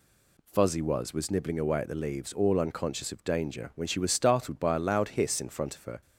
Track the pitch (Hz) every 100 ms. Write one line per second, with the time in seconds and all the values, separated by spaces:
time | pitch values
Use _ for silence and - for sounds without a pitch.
0 | _ _ _ _ _ - 98 82 78 67
1 | 62 78 78 98 76 82 76 76 - 78
2 | 76 69 67 - 101 92 82 - 85 69
3 | - - - 85 78 65 71 - 85 95
4 | 90 - 123 123 - 71 85 82 87 104
5 | 104 - 78 - 64 - 71 - - 58
6 | _